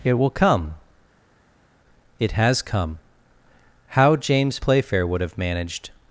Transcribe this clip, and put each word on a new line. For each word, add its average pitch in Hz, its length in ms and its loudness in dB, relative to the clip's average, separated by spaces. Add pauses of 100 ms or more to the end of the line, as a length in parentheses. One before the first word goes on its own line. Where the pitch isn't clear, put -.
it 127 100 2
will 131 180 2
come! 95 420 0 (1500)
it - 140 -2
has 117 280 2
come!" 82 380 -4 (920)
How 143 260 4
James 135 420 0
Playfair 123 500 0
would 87 140 -2
have 87 180 -6
managed 87 520 -6 (200)